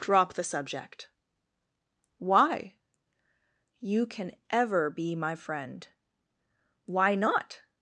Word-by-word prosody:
"Drop 190 -2 +4
the 180 - -4
subject." 145 -6 -7 1.1
"Why?" 200 - +4 1.0
"You 225 +1 0
can 215 -5 -9
ever 215 -9 +2
be 165 +2 -5
my 160 0 -3
friend." 155 -4 -9 1.0
"Why 190 +2 +3
not?" 205 +2 0
185 Hz, 90 wpm, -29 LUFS, 165-210 Hz, 1.1 s, Drop